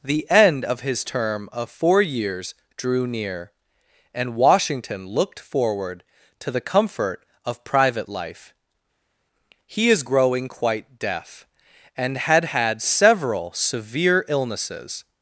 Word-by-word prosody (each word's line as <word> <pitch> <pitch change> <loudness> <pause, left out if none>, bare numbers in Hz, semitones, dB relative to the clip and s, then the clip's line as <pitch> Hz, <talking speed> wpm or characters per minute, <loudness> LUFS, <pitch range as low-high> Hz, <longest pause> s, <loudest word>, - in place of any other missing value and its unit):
The 145 +3 -2
end 190 -11 +7
of 125 -1 -4
his 130 -3 -2
term 110 -4 -4
of 120 -1 -7
four 180 +5 +4
years 105 - -4 0.2
drew 125 0 -1
near 100 -8 -6 0.6
and 125 -1 -4
Washington 125 - +2
looked 145 - -2
forward 100 -9 -3 0.4
to - - -6
the 125 - -2
comfort 200 - -1 0.2
of 120 0 -7
private 135 -3 +1
life. - - -10 1.1
He 230 +2 +1
is 215 - +5
growing 130 0 +1
quite 120 +1 -4
deaf - - -7 0.5
and 130 +1 -3
had 160 +5 +4
had 115 -6 0
several 195 - +4
severe 145 - +1
illnesses. 130 -8 -4
125 Hz, 120 wpm, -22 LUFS, 110-150 Hz, 1.1 s, end